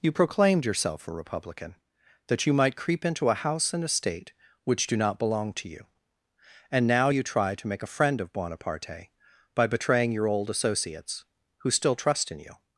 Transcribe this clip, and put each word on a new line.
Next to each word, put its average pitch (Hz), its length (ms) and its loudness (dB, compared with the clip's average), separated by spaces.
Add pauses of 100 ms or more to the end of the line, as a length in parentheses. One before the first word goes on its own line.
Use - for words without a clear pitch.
You 160 100 4
proclaimed 185 540 4
yourself 90 420 -2
a 82 40 -8
Republican 82 640 -8 (520)
that - 200 0
you 147 60 4
might 135 220 4
creep - 300 -2
into 156 240 2
a 107 60 4
house 156 380 -2
and 170 100 -2
estate 90 500 -4 (300)
which 123 240 0
do 117 100 0
not 107 220 0
belong 107 340 -2
to - 160 -10
you. - 160 -14 (880)
And 123 160 4
now 123 220 4
you 139 140 2
try 101 340 0
to - 120 -10
make 101 160 -4
a 110 40 -10
friend 143 340 0
of 87 100 -6
Buonaparte 85 800 -8 (460)
by 117 120 4
betraying 120 460 2
your 107 140 0
old 104 220 0
associates, 101 760 -4 (340)
who 127 120 0
still 131 240 2
trust - 360 0
in 76 80 -10
you. 71 140 -16 (240)